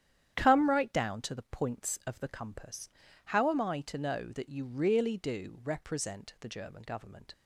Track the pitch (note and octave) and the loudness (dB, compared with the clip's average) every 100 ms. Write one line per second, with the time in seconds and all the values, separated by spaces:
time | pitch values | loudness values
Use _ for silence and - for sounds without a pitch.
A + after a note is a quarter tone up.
0 | _ _ _ - C4 C4+ D4 C#4 B3+ - | _ _ _ 4 8 8 8 4 2 0
1 | A2 G#2 - B2 - - C3+ A#2+ - - | 0 -2 -6 -8 -10 0 0 0 -6 -6
2 | - - C#3 - A2 G#2 - - - _ | -6 -6 -8 -8 -8 -10 -12 -14 -14 _
3 | - - - G#3 C#4 D4+ G#3 D3+ - C#3+ | -20 -20 0 2 4 2 0 -2 -4 -4
4 | C#3+ B2 A#2+ A#2+ B2+ C#3 C3 B2+ F3 A3 | -2 -2 -4 -8 -8 -8 -6 0 4 4
5 | A#3 G#3+ - A2 G2+ A#2 B2 D3+ - D3 | 2 -2 -4 -4 -6 -10 -6 -6 -4 -4
6 | G#2 G2 - - A#2 A2 G2 G2+ A2+ A#2 | -4 -8 -14 -14 -12 -10 -10 -12 -8 -10
7 | F#2+ G2 C#3+ - | -10 -18 -18 -20